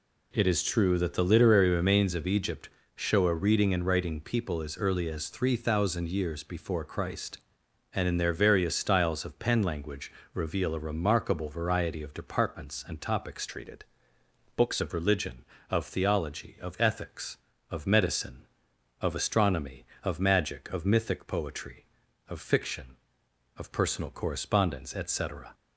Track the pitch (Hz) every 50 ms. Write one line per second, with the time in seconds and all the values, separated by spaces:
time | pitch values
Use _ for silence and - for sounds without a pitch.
0 | _ _ _ _ _ _ - 110 98 92 87 - - - - 117 101 92 90 87
1 | 87 85 - - 90 90 107 113 120 113 110 101 92 92 90 85 87 95 101 101
2 | 101 92 90 82 76 92 98 104 90 - 80 - - - _ _ _ _ _ -
3 | - - - 101 92 87 85 80 90 104 110 101 104 98 92 90 87 92 92 92
4 | 92 85 78 76 - - - 120 - - 87 82 80 78 - - 104 95 95 90
5 | 85 82 80 78 - - - - 127 131 127 113 - 120 110 104 104 95 82 87
6 | 85 82 92 101 95 85 78 76 - _ 90 82 - - 92 85 78 - - -
7 | 95 85 - - - - - - _ _ _ _ _ _ _ _ _ _ - 98
8 | 90 90 87 85 87 85 82 87 101 107 104 95 90 82 80 - - - 98 92
9 | 87 82 80 76 - 82 - _ - 117 120 113 101 90 78 73 69 73 71 69
10 | - - - - - _ _ 92 82 78 - 98 92 82 80 78 76 78 78 80
11 | 87 101 113 113 - - 95 78 80 73 73 85 82 87 90 90 87 82 82 80
12 | 76 71 - - 82 _ - - 113 - - - 76 67 - - - - 87 80
13 | - - 110 98 - - - - - - - - - - - - - _ _ _
14 | _ _ _ _ _ _ _ _ _ _ _ - 120 - - - 90 80 - 85
15 | 85 101 107 98 - - 67 62 - _ - - _ _ 95 87 82 - - 95
16 | 92 98 104 101 82 76 76 - - 80 - - - 90 - - 117 110 - -
17 | 85 - _ - - - - _ _ _ _ _ _ _ - 80 76 95 104 110
18 | 92 87 - - - - 65 65 - _ _ _ _ _ _ _ _ _ _ _
19 | - 90 80 80 - - - 113 104 101 92 80 71 67 65 64 - _ - -
20 | - 95 85 85 95 95 98 92 82 - 71 69 _ - - 87 78 98 107 113
21 | 110 - 92 - - - - 87 78 71 71 - - - - - _ _ _ _
22 | _ _ _ _ _ - 87 78 - - - 135 - - - - 71 64 - _
23 | _ _ _ _ _ _ _ _ _ _ _ - - - - - 98 85 - -
24 | 82 73 - - - 82 73 - - - - 101 95 87 71 65 69 - - 98
25 | 87 - - - 87 78 65 73 - - - _ _ _ _